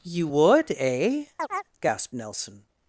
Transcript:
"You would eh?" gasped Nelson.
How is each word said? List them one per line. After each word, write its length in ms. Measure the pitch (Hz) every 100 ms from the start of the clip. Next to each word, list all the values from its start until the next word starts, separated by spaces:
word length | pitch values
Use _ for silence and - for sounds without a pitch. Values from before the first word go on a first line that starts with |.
"You 240 | 175 175 160
would 440 | 143 160 294 302 139
eh?" 480 | 131 127 190 294 294 - 311 392 - _
gasped 360 | 143 110 -
Nelson. 540 | 123 107 101 - 104 _ _